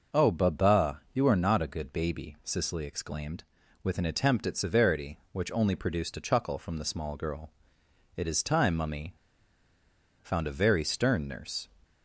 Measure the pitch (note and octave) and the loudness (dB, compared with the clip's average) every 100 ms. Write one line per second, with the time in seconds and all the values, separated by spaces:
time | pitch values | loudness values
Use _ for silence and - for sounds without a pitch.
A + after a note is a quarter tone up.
0 | _ D3 C3+ E2 F2+ D2+ G2 G#2 D2+ C#2+ | _ 4 4 4 2 4 6 6 4 -2
1 | _ B2+ C#3 G2 F2+ G#2+ - E2 C#2 E2+ | _ 0 4 4 4 2 0 -4 -4 -2
2 | E2+ B1 C#2+ D2+ - G2 - E2+ D2 - | -2 -2 -8 -12 -6 -4 -4 -4 -6 -8
3 | - D#2 D2+ F2 - _ _ _ F#2+ F2+ | -8 -6 -6 -8 -12 _ _ _ -2 0
4 | E2+ - C#3 B2 F#2 - F2+ G#2+ G#2+ D2 | -2 0 2 2 -2 -4 0 4 4 2
5 | C#2+ D2+ _ G2 F2+ G2+ G#2 F2+ F2+ E2 | -4 -12 _ -6 -4 0 2 2 -2 -2
6 | E2 - - A#2+ - C#2 - D#2+ D2+ - | -4 -8 0 0 0 -8 -6 -6 -6 -6
7 | D2+ D2 D#2 D2 D#2 _ _ _ _ _ | -6 -6 -6 -8 -12 _ _ _ _ _
8 | _ - E2 D#2 - D#3 A#2 E2 D#2 D2+ | _ -6 -4 -4 0 2 2 2 -2 -4
9 | D#2+ - _ _ _ _ _ _ _ _ | -10 -14 _ _ _ _ _ _ _ _
10 | _ _ - F2+ D2+ C#2+ G#2+ F#2 D2+ - | _ _ -6 -4 -4 0 2 2 0 0
11 | B2 G#2 C#2 A#1 - - - _ _ _ | 0 0 -2 -10 -10 -10 -10 _ _ _